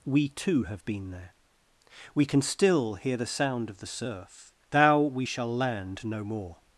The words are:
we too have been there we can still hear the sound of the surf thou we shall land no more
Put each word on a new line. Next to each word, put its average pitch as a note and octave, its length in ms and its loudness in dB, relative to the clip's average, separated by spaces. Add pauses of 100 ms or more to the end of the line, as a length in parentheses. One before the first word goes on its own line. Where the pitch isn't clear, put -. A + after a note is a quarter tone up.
we C#3+ 240 2
too C#3+ 340 0
have G2 200 -8
been G2 280 -8
there F2+ 240 -16 (800)
we D3 100 4
can C#3 160 4
still C#3 540 2
hear B2+ 220 -2
the A2+ 100 -2
sound B2+ 420 -2
of G#2 80 -14
the G#2 100 -14
surf - 640 -12 (200)
thou D3+ 280 6
we C3 260 0
shall A#2+ 300 -4
land A2 520 -4
no A2 180 -4
more G2+ 360 -8 (180)